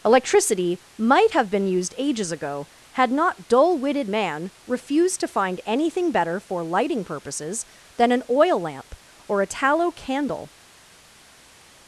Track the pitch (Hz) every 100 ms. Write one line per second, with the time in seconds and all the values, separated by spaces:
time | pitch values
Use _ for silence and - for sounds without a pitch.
0 | 208 254 - 403 - 190 180 180 - -
1 | 220 294 440 330 214 196 196 185 180 -
2 | 277 226 180 165 151 143 143 - - -
3 | 254 269 349 - - 240 330 330 277 285
4 | 220 214 185 151 185 - - 247 - 285
5 | 359 - 339 220 190 180 - 240 320 370
6 | 349 214 165 180 - 180 165 180 277 277
7 | 180 147 - - 151 220 - - - -
8 | 240 247 - 254 349 269 165 135 - -
9 | - - - 202 196 - 269 311 349 -
10 | - 269 277 160 - - - - - -
11 | - - - - - - - -